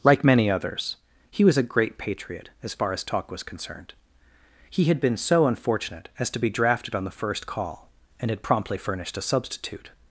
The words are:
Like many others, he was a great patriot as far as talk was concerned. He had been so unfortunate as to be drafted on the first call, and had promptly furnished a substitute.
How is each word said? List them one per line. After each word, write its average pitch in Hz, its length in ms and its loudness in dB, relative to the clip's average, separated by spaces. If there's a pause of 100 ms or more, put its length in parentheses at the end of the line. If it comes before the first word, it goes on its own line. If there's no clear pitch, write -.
Like 139 200 6
many 120 260 6
others, - 480 -4 (320)
he - 140 0
was 165 140 8
a 135 60 2
great 113 340 0
patriot - 520 -8 (140)
as 110 100 -8
far 101 180 -2
as 92 120 -6
talk - 260 -4
was - 140 -10
concerned. 85 500 -14 (760)
He 180 160 2
had 156 140 2
been 120 180 2
so 170 280 4
unfortunate 110 720 -2
as 123 140 -4
to - 80 -6
be 113 100 0
drafted 117 460 0
on 95 80 -2
the 95 80 -6
first - 340 -6
call, - 420 -8 (320)
and 113 120 -2
had - 100 -6
promptly 107 360 0
furnished 92 400 -6
a - 40 -6
substitute. - 680 -6 (180)